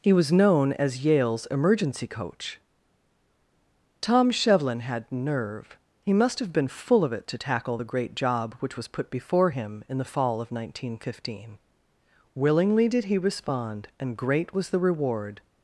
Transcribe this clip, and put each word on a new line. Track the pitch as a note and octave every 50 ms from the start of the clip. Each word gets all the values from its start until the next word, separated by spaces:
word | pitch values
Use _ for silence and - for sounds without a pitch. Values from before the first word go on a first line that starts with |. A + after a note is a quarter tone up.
| -
He | G3+ F#3+
was | F3+ E3 C3+
known | E3+ F#3 G3+ G#3 F3+ D3 C#3 C3+ C#3
as | - C#3+ C#3 B2 B2+ C3+
Yale's | D#3 D#3 C#3+ B2+ A#2 A2+ A#2 -
emergency | - - C#3 C#3+ F3+ A3+ G#3+ E3+ C#3+ B2 - B2
coach. | - - G#2+ F#2+ E2 - _ - - - _ _ _ _ _ _ _ _ _ _ _ _ _ _ _ _ _ _ _ _ _ _ _ _ _ _ _ _ _
Tom | - G#3+ A#3 B3+ B3 B3
Shevlin | A#3 - - A#3 G3+ F3+ D3 B2+ A#2 A#2
had | A#2 B2+ B2 A#2 A#2 _
nerve. | C3 B2+ B2+ D3 D3 C3 A2+ G#2 G#2+ G#2+ - _ - _ _ _ _ _
He | _ G#3
must | G3 G3+ A#3 B3+ - -
have | B3+ F3+
been | D#3 E3 C#3
full | C3 - - - - B3 A3 E3+
of | C3 A2+
it | G#2 -
to | - -
tackle | A#2+ - C#3+ C3 A#2 - - A#2+
the | A2+ A#2+
great | A2+ - B2+ A#2+ - -
job | - C3+ B2+ B2 A#2 A2+ A2+ A2+ -
which | - C3 -
was | - A#2 -
put | - - C#3+ _
before | - B2+ - - - F3+ F#3 F3+
him | B2+ B2+ A2+ G#2 G#2+ G#2+ -
in | - C3
the | C3 C3 -
fall | - D3 C3+ B2 A2+ A2
of | A#2 -
nineteen | A#2+ A#2 A#2 - - - - B2 A2+ G#2+
fifteen. | - C3 A#2 - - - A2 G2 G#2+ A2+ G#2 _ _ _ _ _ _ _ _ _ _ _ _ _ _ _ _
Willingly | C3 C3+ D3 D3+ E3 F#3 G3+ G#3+ A3 A#3 A#3
did | A#3 B3 G#3+
he | G3 G#3
respond | F#3+ E3+ G3+ - - _ - C#3 B2+ A#2 A2 G#2+ G#2 G2+ - _
and | _ C3+ B2+ A#2
great | G#2 B2+ B2+ C#3 D#3 E3+ - -
was | G3 F3+ -
the | - F#3
reward. | F3+ F#3 F3 D3+ C#3+ B2+ A#2 G#2+ G#2 G#2 G#2 - _ _ _ _